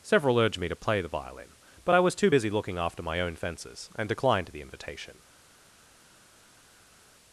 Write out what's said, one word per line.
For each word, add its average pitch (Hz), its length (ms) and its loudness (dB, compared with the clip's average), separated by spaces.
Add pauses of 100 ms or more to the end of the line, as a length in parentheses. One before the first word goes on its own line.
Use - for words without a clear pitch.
Several 139 360 4
urged 101 200 2
me 87 80 -2
to 82 80 -4
play 104 260 0
the 85 60 -6
violin; 65 440 -10 (340)
but 180 100 4
I 180 60 6
was 180 160 2
too 202 160 4
busy 117 220 4
looking 101 260 -2
after 85 240 -4
my 82 180 -2
own 87 160 -2
fences, - 640 -10
and 107 140 -6
declined 110 400 0
the 73 120 -14
invitation. - 580 -16 (2250)